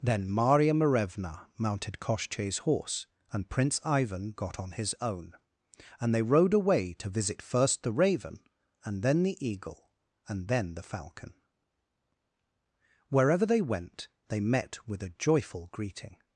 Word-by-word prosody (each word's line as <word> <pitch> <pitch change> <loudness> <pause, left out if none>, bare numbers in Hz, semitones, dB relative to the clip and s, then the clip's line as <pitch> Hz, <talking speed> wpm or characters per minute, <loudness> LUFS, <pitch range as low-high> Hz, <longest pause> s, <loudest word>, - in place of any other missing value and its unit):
Then 110 -6 0
Marya 140 +9 +5
Morevna 105 - +1
mounted 105 -2 -4
Koshchei's 105 -3 -2
horse - - -1 0.3
and 100 -2 -5
Prince 135 +2 +2
Ivan 110 -10 0
got 100 -3 -8
on 95 -1 -8
his 100 +2 -3
own, 100 -9 -5 0.7
and 120 -1 +1
they 115 - +3
rode 155 - +5
away 190 - +3
to 105 - -9
visit 105 +1 -2
first 130 +2 +2
the 120 - -1
Raven, 180 - +1 0.4
and 100 -3 -6
then 145 +7 +4
the 190 0 0
Eagle, 105 -5 -8 0.4
and 95 -3 -7
then 110 -10 0
the 85 - -11
Falcon. - - -12 1.8
Wherever 150 +10 +5
they 230 -1 +4
went 95 - -6 0.2
they 105 - -3
met 120 +5 0
with 105 -2 -7
a 95 - -7
joyful 90 - 0
greeting. 105 -4 -10
110 Hz, 145 wpm, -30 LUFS, 100-140 Hz, 1.8 s, Marya